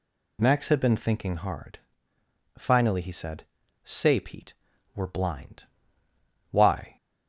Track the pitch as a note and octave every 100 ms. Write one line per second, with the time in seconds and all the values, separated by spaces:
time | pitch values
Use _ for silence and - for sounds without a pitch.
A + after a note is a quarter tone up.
0 | _ _ _ - A#2+ C#3+ - C#3+ B2+ A2
1 | - G#2+ F#2+ E2 F#2+ E2 - - _ _
2 | _ _ _ _ _ - - B2 A#2+ F#2
3 | F2 F2+ D#2+ D#2 _ _ _ _ - -
4 | D#3 C3 - - - _ _ _ _ -
5 | F#2 F2+ F#2 C#2+ - - - _ _ _
6 | _ _ _ _ _ G2+ G#2 D#2 - _
7 | _ _